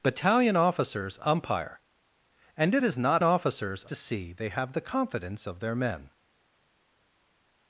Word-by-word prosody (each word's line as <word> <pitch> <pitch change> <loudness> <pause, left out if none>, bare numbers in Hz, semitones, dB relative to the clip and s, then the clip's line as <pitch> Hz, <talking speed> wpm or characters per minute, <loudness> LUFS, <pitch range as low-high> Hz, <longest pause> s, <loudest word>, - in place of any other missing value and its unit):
Battalion 205 - +4
officers 145 - +1
umpire, 150 - -1 0.8
and 155 +4 +3
it 275 0 +4
is 225 - +1
not 145 +7 +3
officers 150 - +1
to - - -7
see 90 -7 -3
they 110 +3 -6
have 130 +2 -4
the 165 - -2
confidence 105 - -4
of 90 -4 -8
their 110 +4 -4
men. 110 - -4
130 Hz, 135 wpm, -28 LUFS, 100-170 Hz, 0.8 s, Battalion